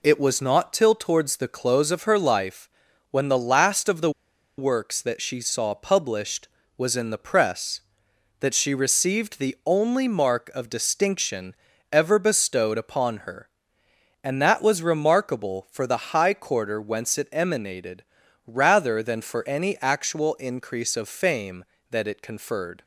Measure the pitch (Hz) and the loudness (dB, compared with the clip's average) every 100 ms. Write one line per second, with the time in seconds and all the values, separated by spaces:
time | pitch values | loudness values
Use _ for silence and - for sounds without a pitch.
0 | 147 147 139 127 131 147 - - 220 214 | 4 4 2 0 2 2 2 2 4 4
1 | - 165 147 - 127 - 123 131 151 175 | 2 0 0 -4 -6 -2 2 2 2 -2
2 | - 214 156 107 95 - - _ _ _ | 2 2 4 2 0 -10 -20 _ _ _
3 | _ 135 139 131 120 131 185 196 - 170 | _ -2 2 0 4 4 4 2 -2 0
4 | 160 147 _ _ _ - 135 120 - - | -2 -2 _ _ _ -4 0 0 -2 -6
5 | 123 - - 127 117 - 107 101 - 196 | -6 -6 -6 -6 -6 -2 -2 -4 0 0
6 | 135 107 104 - _ _ _ - 127 120 | 2 -6 -6 -10 _ _ _ -6 -4 -2
7 | 113 110 - 190 113 90 - - _ _ | -4 -8 0 2 2 -2 -10 -10 _ _
8 | _ _ _ _ 139 - 147 135 135 - | _ _ _ _ -2 0 -2 0 2 2
9 | 180 208 214 - 135 - - 190 226 254 | 2 0 -4 -4 -6 -4 0 2 2 2
10 | 262 190 135 120 - 135 117 117 - - | 0 2 2 2 -2 -10 -6 -4 -4 0
11 | 202 190 - 95 92 - _ _ _ 151 | 0 0 -4 -6 -10 -16 _ _ _ 2
12 | 160 208 202 208 - 127 110 110 - 143 | 4 2 4 2 2 2 2 0 -4 -2
13 | 123 107 - 87 - _ _ _ _ _ | -2 -4 -12 -16 -18 _ _ _ _ _
14 | _ _ 139 135 151 220 214 190 165 156 | _ _ -6 2 2 4 2 2 0 2
15 | 151 180 - 117 104 95 - - 127 120 | 4 4 2 -6 -4 -8 -10 -6 -2 -2
16 | - 160 175 - - 123 101 107 104 110 | 0 0 2 0 -2 -2 -2 -6 -4 -4
17 | 123 - 139 151 180 143 101 92 92 90 | -2 -4 -4 -2 -2 -2 -6 -10 -12 -16
18 | _ _ _ _ - 117 147 202 135 110 | _ _ _ _ -10 2 4 4 2 -2
19 | 110 113 - 120 - 143 185 - 131 143 | -2 -6 -4 -6 -4 -4 -4 -2 -2 -2
20 | - 156 156 - 131 123 - 120 117 117 | -4 -2 -4 -2 -8 -8 -8 -6 -4 -6
21 | 104 - 185 131 98 90 - _ _ 113 | -8 -2 -2 -2 -6 -12 -18 _ _ -4
22 | 104 101 - 110 - 107 87 85 | -4 -8 -12 -14 -8 -6 -6 -12